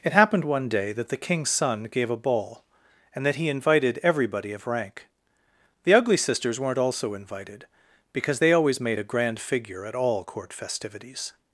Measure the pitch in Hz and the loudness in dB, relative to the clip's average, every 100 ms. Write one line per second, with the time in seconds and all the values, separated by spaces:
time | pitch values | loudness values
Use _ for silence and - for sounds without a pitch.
0 | 165 180 214 196 147 139 127 110 101 107 | 4 6 6 4 0 -2 0 0 0 -4
1 | 117 131 - 170 143 - 143 107 113 127 | -4 -6 -4 -4 -2 0 0 -2 -4 -2
2 | 120 117 135 117 101 117 _ _ _ _ | -2 -2 0 -2 -2 -14 _ _ _ _
3 | _ - 139 139 160 139 156 156 131 120 | _ -4 -2 0 -2 0 4 4 4 2
4 | 175 156 113 101 101 104 - 120 98 - | 0 2 0 -2 -6 -10 -6 -6 -6 -12
5 | - _ _ _ _ _ _ _ 175 214 | -20 _ _ _ _ _ _ _ 6 6
6 | 240 190 - 120 123 113 131 127 127 123 | 6 0 2 0 -2 -2 -2 0 0 -2
7 | 113 101 98 98 98 104 - _ _ _ | -6 -8 -10 -12 -12 -18 -20 _ _ _
8 | _ - - 131 165 170 151 123 120 107 | _ -4 -2 4 6 6 4 0 -2 -2
9 | 104 120 120 110 - 131 104 92 101 123 | -2 0 0 -2 -4 -4 -4 -12 -8 -2
10 | 127 107 90 107 92 - 95 - 107 104 | 0 0 -4 -12 -12 -12 -10 -8 -8 -12
11 | 123 131 - _ _ | -14 -12 -12 _ _